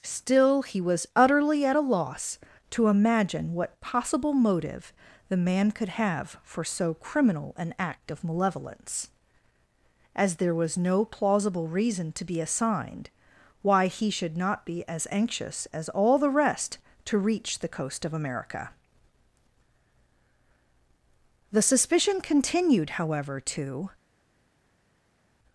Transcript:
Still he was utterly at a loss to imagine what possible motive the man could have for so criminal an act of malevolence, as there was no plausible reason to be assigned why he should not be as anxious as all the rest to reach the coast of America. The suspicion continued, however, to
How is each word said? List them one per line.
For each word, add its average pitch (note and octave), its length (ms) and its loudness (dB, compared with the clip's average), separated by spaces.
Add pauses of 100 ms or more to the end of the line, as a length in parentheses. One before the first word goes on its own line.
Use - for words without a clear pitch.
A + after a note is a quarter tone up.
Still C4+ 600 4
he - 180 -4
was F3 340 0
utterly C#4+ 500 6
at C4+ 120 2
a D4+ 60 4
loss F3+ 560 -2 (340)
to A3+ 160 2
imagine G3+ 640 2
what - 260 -6
possible C#4 540 -2
motive G#3 600 0 (340)
the F#3+ 80 -2
man F#3 360 2
could G#3 180 -6
have E3+ 520 -4
for - 220 -10
so E3 300 -2
criminal G3 640 0
an E3 220 -8
act E3+ 320 -8
of D#3 140 -8
malevolence, F3 840 -6 (1040)
as F#3+ 200 0
there F3 180 0
was E3 240 -2
no F#3 260 2
plausible G3 640 0
reason F3+ 460 -2
to - 100 -10
be E3 160 -4
assigned F#3 680 -4 (520)
why F#3+ 260 4
he G#3+ 220 -2
should E3 280 -4
not F#3+ 280 -2
be E3+ 220 -8
as E3 240 -6
anxious - 600 -2
as D#3 160 -6
all A3+ 280 4
the C#4+ 120 2
rest C#4 480 0 (260)
to G#3+ 140 0
reach G3+ 400 -2
the E3 100 -6
coast - 360 -8
of D#3+ 100 -4
America. C3+ 560 -6 (2750)
The G#3 120 4
suspicion F4 580 2
continued, C#4+ 680 2
however, C#3+ 500 -4
to C#3 500 -8 (1600)